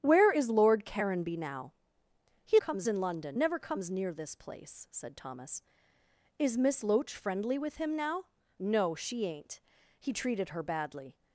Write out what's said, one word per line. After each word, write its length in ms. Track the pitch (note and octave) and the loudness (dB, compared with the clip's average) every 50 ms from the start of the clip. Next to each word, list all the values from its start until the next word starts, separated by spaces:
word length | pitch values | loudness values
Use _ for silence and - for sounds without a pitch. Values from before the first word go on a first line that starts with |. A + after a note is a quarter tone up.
"Where 320 | - C#4 D#4 F4+ G#4 G#4 | 6 8 8 8 8 8
is 180 | E4 D4+ C4 A3+ | 6 4 0 2
Lord 360 | A3+ A3 G#3+ A3 A3 G#3+ - | 4 6 8 6 6 4 0
Caranby 520 | - - G#3+ G#3+ G3 F#3 F3+ E3+ E3+ E3+ | -6 -4 -2 0 0 0 -2 -2 -4 -4
now?" 360 | E3 D#3+ C#3+ C#3 C3 C3 C#3+ _ _ _ _ _ _ _ _ _ _ _ _ _ _ _ | -4 -4 -6 -6 -8 -10 -12 _ _ _ _ _ _ _ _ _ _ _ _ _ _ _
"He 160 | - - | 4 4
comes 280 | A4 - - D4+ F#3+ F3 | 4 4 4 -6 -2 -2
in 100 | A#3 G#3 | 0 0
London 420 | G3 F#3 F#3 F3 E3 D#3 C#3+ C3+ A#3 | 0 0 -2 -2 -4 -6 -6 -2 0
never 220 | D4+ D#4+ E4+ D#4+ | 0 0 0 -4
comes 280 | - - A3+ G3 F#3 E3+ | -4 -6 -6 -6 -4 -4
near 240 | F#3 F#3+ F#3+ F#3 | -4 -4 -4 -4
this 220 | D#3+ D#3 D#3 - - | -4 -6 -10 -10 -12
place," 540 | _ - - - - - - - - - _ | _ -14 -14 -14 -14 -14 -18 -18 -20 -20 _
said 260 | - - - B2 C#3 | -14 -12 -12 -12 -14
Thomas. 460 | - - C3+ C3 B2+ B2+ C3+ - - _ _ _ _ _ _ _ _ _ _ _ _ _ _ _ _ | -12 -14 -12 -12 -12 -12 -14 -14 -16 _ _ _ _ _ _ _ _ _ _ _ _ _ _ _ _
"Is 180 | D4+ C4 A3+ A#3+ | -2 0 2 2
Miss 240 | B3+ C4+ C4+ - | 2 2 2 0
Loach 320 | - G#3 G#3 G#3+ - - - | 2 4 4 4 2 0 -10
friendly 420 | - - G3+ F#3 G3 G#3 A#3+ C4+ | -8 -6 -4 -4 -2 -2 -2 -2
with 200 | C#4 D4 D4+ - | -2 -2 -6 -6
him 200 | - D#4+ D4+ D#4 | -4 -4 -4 -2
now?" 280 | D#4 D4 D4+ E4 F#4+ F#4+ _ _ _ _ _ _ _ | -2 -2 -2 -4 -6 -8 _ _ _ _ _ _ _
"No, 380 | F#3 G3+ A3 G#3+ F#3+ E3+ D#3+ | -2 0 2 2 2 2 -2
she 300 | - - - B3 A#3+ G#3+ | -6 -8 -8 -4 -4 -4
ain't. 340 | F3+ D#3+ D3 - _ - - _ _ _ _ _ _ _ _ | -4 -4 -8 -12 _ -20 -20 _ _ _ _ _ _ _ _
He 120 | - C#4 | -6 -6
treated 360 | A#3+ - - B3+ A#3+ F#3+ F#3+ - | -6 -2 -2 -2 0 -2 -2 -4
her 160 | D#3 E3 D#3 | -4 -6 -4
badly. 500 | E3 E3 D#3 D3+ D3 - C#3+ C3+ C3+ - _ _ _ | -4 -2 -2 -4 -4 -6 -12 -14 -14 -18 _ _ _